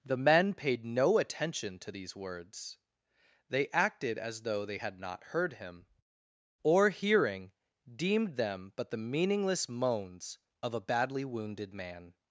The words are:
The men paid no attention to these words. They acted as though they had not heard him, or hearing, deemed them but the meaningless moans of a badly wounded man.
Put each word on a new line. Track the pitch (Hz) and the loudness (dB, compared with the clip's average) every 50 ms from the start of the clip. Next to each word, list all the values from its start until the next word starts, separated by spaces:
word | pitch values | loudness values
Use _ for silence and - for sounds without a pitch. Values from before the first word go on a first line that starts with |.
| _ | _
The | 131 131 | -2 -2
men | 127 135 147 156 170 185 202 196 | 4 6 8 8 8 6 4 -2
paid | - 147 143 123 117 113 | -2 0 0 0 0 -2
no | 113 117 127 131 165 214 | -2 2 4 6 6 6
attention | 208 143 - - - 151 165 - - - 101 92 90 | 4 2 0 -2 -4 -4 -4 -4 -6 -6 -6 -8 -8
to | - 107 | -12 -10
these | 98 98 95 90 - | -10 -10 -10 -10 -10
words. | 98 95 92 90 87 87 101 - - - - - _ _ _ _ _ _ _ _ _ _ _ _ _ _ _ | -8 -8 -8 -8 -8 -10 -14 -16 -14 -14 -14 -16 _ _ _ _ _ _ _ _ _ _ _ _ _ _ _
They | 127 135 143 - | -2 -2 -2 2
acted | - 160 185 214 - _ 143 120 110 | 2 2 2 2 0 _ -4 -2 -2
as | - - 117 113 113 113 | -2 -4 -8 -8 -6 -4
though | 117 107 104 104 | -2 -2 -2 -2
they | 101 104 | -4 -6
had | 98 113 104 95 92 | -6 -6 -8 -8 -8
not | 98 90 92 - - | -8 -8 -10 -10 -12
heard | - - 165 180 170 123 | -6 -4 -2 -2 -2 -6
him, | - 98 90 87 87 - _ _ _ _ _ _ _ _ _ _ _ _ _ _ _ | -10 -12 -12 -12 -14 -20 _ _ _ _ _ _ _ _ _ _ _ _ _ _ _
or | - 151 165 190 202 208 | 4 6 6 8 6 4
hearing, | 180 - 202 202 214 208 147 107 98 95 92 95 _ _ _ _ _ _ _ 127 117 | 2 0 2 4 4 4 4 2 0 -4 -10 -16 _ _ _ _ _ _ _ -20 -6
deemed | 110 165 190 208 220 226 196 139 | -4 0 2 4 2 2 0 0
them | 120 113 104 98 92 92 98 _ | 0 0 0 -2 -4 -8 -10 _
but | - 120 _ | -8 -6 _
the | - | -4
meaningless | 110 110 117 131 156 180 190 202 208 196 190 185 170 - - | -4 -4 -2 0 0 2 2 2 2 2 0 0 -2 -2 -4
moans | 120 120 127 127 120 104 98 90 90 90 - - - _ _ _ _ _ | -2 0 0 2 2 0 -2 -8 -12 -14 -14 -14 -14 _ _ _ _ _
of | - 120 113 | -6 -4 -4
a | 113 | -4
badly | 98 - 120 117 127 131 135 135 139 | -2 0 2 2 2 0 -2 -6 -4
wounded | 135 120 113 107 107 104 98 104 95 | -4 -4 -4 -4 -6 -6 -8 -8 -8
man. | 98 98 92 87 87 87 87 85 85 _ _ _ | -8 -10 -8 -8 -10 -12 -16 -18 _ _ _ _